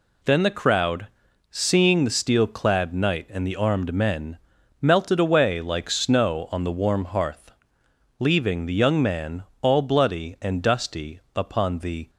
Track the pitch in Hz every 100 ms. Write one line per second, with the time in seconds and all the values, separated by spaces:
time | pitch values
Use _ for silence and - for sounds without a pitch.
0 | _ _ - 147 196 202 131 101 87 85
1 | 104 _ _ _ _ - - 180 180 180
2 | 127 - - 117 107 - 110 95 87 90
3 | 101 85 - 95 92 92 107 98 85 90
4 | 107 80 78 82 _ _ _ _ 143 180
5 | 196 180 165 160 120 85 85 85 - -
6 | - 127 107 80 - 92 87 87 101 101
7 | 90 98 80 - - _ _ _ _ _
8 | _ _ 135 170 113 87 85 90 123 160
9 | 117 85 78 85 98 _ 131 139 135 139
10 | 127 87 82 92 98 92 113 120 - 82
11 | 76 82 _ - 95 - 95 87 87 82
12 | 80